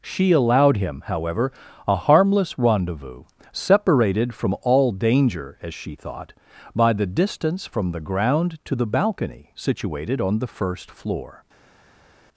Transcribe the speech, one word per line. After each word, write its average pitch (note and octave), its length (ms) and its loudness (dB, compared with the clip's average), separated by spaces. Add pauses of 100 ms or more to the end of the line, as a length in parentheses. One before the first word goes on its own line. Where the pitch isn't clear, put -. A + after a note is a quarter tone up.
She F#3+ 300 0
allowed C3+ 460 4
him, D#2 280 -2
however, E2+ 460 -2 (360)
a G2+ 80 2
harmless G3 600 2
rendezvous, E2+ 680 -2 (280)
separated A#2+ 840 2
from G2 300 -2
all B2+ 280 2
danger, G#2 720 0
as E2+ 120 -10
she - 220 -12
thought, - 380 -14 (420)
by A#2 180 4
the G2+ 140 -2
distance D#3+ 600 -2
from F#2 240 -4
the E2 100 -6
ground B2+ 640 -2
to - 100 -4
the A#2 120 -2
balcony, A#2 680 -4
situated F#2 680 -4
on G#2 180 0
the B2 80 -4
first - 440 -6
floor. D#2+ 520 -8 (960)